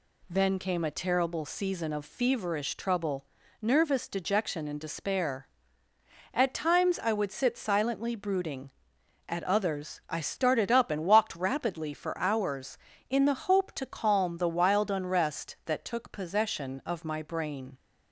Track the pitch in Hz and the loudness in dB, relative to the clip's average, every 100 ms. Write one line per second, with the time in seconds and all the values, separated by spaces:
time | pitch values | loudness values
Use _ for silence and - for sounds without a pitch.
0 | _ _ - 175 190 190 185 175 160 - | _ _ -4 0 2 0 -2 -2 -2 -2
1 | 185 180 170 170 147 - 196 180 160 151 | 0 0 0 -2 -6 -4 -4 -2 -2 -4
2 | 143 - 247 262 180 156 139 - - 175 | -6 -2 0 0 0 -2 -4 -4 -2 0
3 | 165 139 _ _ _ _ 214 277 311 262 | 0 -4 _ _ _ _ 2 2 4 0
4 | - 196 170 202 - 175 147 147 156 - | -2 -6 0 0 0 -6 -4 -6 -6 -6
5 | - 190 160 135 - _ _ _ _ _ | -2 0 -2 -4 -12 _ _ _ _ _
6 | _ - - - 262 - 320 349 359 339 | _ -20 -6 0 0 2 2 4 4 2
7 | 226 208 202 - 254 240 - 202 220 220 | 0 0 -2 0 0 0 0 2 2 -2
8 | 233 226 202 185 170 135 139 _ _ _ | -4 -4 -2 -2 -2 -6 -10 _ _ _
9 | _ _ - 175 - 208 190 147 147 - | _ _ -6 -6 0 2 2 -2 -6 -14
10 | - 165 - - 254 247 196 254 - 151 | -6 -6 -6 0 2 4 4 4 4 -2
11 | 165 220 - 170 185 277 - 165 151 143 | 6 6 6 -4 -2 0 -2 -2 -6 -4
12 | 165 - 185 220 180 135 131 - - - | -6 -2 0 0 0 -4 -8 -16 -20 -20
13 | _ 277 277 262 - 381 381 - 262 - | _ 2 4 2 4 4 4 -8 -10 -2
14 | 214 202 180 170 175 165 185 208 208 196 | 2 4 2 0 0 2 2 2 2 -2
15 | 185 185 156 - - - - 156 - 233 | 0 2 0 -2 -14 -12 -4 -4 -4 -8
16 | - - 175 202 220 - 131 135 - 170 | -8 -10 -4 -2 -2 -4 -6 -6 -6 -6
17 | 160 156 156 165 156 143 131 131 _ _ | -4 -6 -4 -4 -4 -6 -10 -16 _ _
18 | _ | _